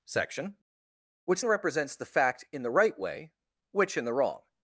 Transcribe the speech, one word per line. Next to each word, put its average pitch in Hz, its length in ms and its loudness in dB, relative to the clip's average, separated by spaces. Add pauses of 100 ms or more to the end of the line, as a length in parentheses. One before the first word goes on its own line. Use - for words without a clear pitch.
Section 139 500 -6 (680)
Which 180 200 0
represents 156 500 0
the 123 100 -10
fact 131 460 0
in 135 120 -8
the 120 60 -2
right 190 280 4
way, 95 360 -8 (380)
which 196 260 0
in 127 80 -2
the 117 100 -2
wrong? 127 300 0 (200)